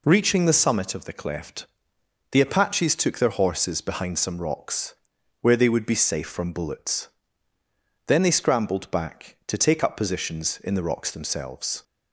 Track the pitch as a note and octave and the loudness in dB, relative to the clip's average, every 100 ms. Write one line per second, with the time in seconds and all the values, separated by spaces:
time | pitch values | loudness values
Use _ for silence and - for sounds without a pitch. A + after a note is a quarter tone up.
0 | D3 G3+ G3 F#3+ E3+ D3+ D3+ A2 F#2 F2+ | 6 4 4 2 4 4 2 0 -2 -8
1 | - - D#2 D2+ - - - _ _ _ | -10 -8 -6 -6 -10 -16 -18 _ _ _
2 | _ _ _ C3+ C3+ F#3+ G3 - E3 - | _ _ _ 4 4 4 2 2 0 0
3 | - - A#2+ - F#2 E2+ - E2 - - | -2 2 0 4 2 2 -4 -4 -6 -4
4 | F2+ E2+ - F2 E2 - - - - - | -4 -2 -4 -4 -4 -6 -6 -8 -8 -14
5 | _ _ _ _ A#2+ A#2+ B2 A#2 A2 A2 | _ _ _ _ 4 6 4 2 0 0
6 | - D#2 C#2+ - F2 F2 D#2+ C2+ - - | 0 -2 -4 -4 -4 -4 -6 -6 -6 -8
7 | - _ _ _ _ _ _ _ _ _ | -8 _ _ _ _ _ _ _ _ _
8 | - D3 F#3 - - B2 G#2+ F#2+ - F2 | 0 2 4 2 2 2 0 -4 -2 -4
9 | D#2+ - - _ - G#2 - D#3 - - | -4 -10 -20 _ -8 0 2 2 0 -2
10 | G2+ F2+ - D#2+ D#2 - - G2 E2 - | -4 -2 -6 -6 -6 -6 -4 -2 -2 -4
11 | - - D#2 D#2+ C2 C2 - - _ _ | -6 -8 -8 -6 -8 -8 -8 -8 _ _
12 | _ | _